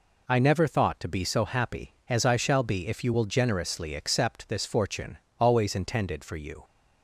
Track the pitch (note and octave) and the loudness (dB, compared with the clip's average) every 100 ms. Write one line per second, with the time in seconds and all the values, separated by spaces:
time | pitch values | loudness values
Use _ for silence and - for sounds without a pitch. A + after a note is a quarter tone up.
0 | _ _ - B2 C3+ D#3 D#3+ - G#2 - | _ _ 0 4 4 4 2 4 2 0
1 | F2 F#2+ F2 A#2+ G#2+ B2+ A#2 - - _ | -6 -4 -2 -2 0 -2 -2 -6 -12 _
2 | - A#2+ B2+ A#2+ - C3+ A#2+ G2 F#2 A2 | -2 0 2 2 2 0 0 -2 -4 -4
3 | B2 A#2 G#2+ C3 B2 F#2+ E2+ - D#2+ D2 | 0 0 0 0 0 0 -4 -6 -6 -6
4 | - - A#2 - - G#2+ - B2 G2 - | -2 0 0 -4 -8 -6 -2 0 0 -4
5 | A2 - _ _ A#2+ A#2+ G#2 G2+ F2+ A#2 | -10 -14 _ _ 4 4 2 -2 -2 -2
6 | F#2 D2+ - D#2+ D2 D#2+ - _ _ _ | -2 -6 -8 -10 -10 -14 -18 _ _ _